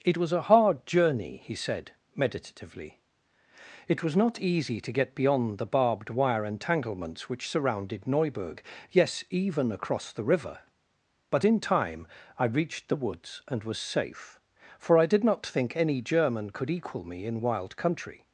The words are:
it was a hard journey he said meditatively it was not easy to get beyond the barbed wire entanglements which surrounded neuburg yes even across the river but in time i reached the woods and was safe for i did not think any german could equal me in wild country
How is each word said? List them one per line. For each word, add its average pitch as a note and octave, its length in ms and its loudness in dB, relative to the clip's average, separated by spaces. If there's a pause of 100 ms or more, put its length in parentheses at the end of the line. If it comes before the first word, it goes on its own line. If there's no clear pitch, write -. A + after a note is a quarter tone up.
it E3+ 140 4
was E3+ 160 0
a F3 80 0
hard G3+ 460 6
journey C3 580 2
he - 80 -8
said G2 380 -6 (240)
meditatively - 840 -6 (880)
it E3 140 0
was D#3 140 -2
not A3+ 260 2
easy E3 400 0
to - 100 -8
get B2+ 220 -2
beyond B2+ 460 2
the A#2 80 -2
barbed A#2 420 0
wire A#2 340 0
entanglements G#2 880 -4
which B2 200 -8
surrounded A2 600 -4
neuburg B2+ 560 -2 (280)
yes - 380 2
even D3+ 440 0
across - 400 -4
the A2+ 100 -6
river A#2 380 0 (720)
but C#3+ 140 2
in G#3+ 180 4
time E2 500 -2 (280)
i B2+ 80 2
reached C3 440 -2
the C#3+ 120 -2
woods G2 460 -6
and A2+ 160 -4
was A2 160 -6
safe - 600 -6 (360)
for E3+ 200 6
i D#3+ 80 6
did G3+ 180 4
not A3 240 2
think B2+ 300 -2
any D3+ 240 2
german A#2 500 0
could B2 180 -6
equal D#3 360 -6
me F2 200 -8
in A2+ 140 -4
wild A2 380 -2
country - 460 -4 (100)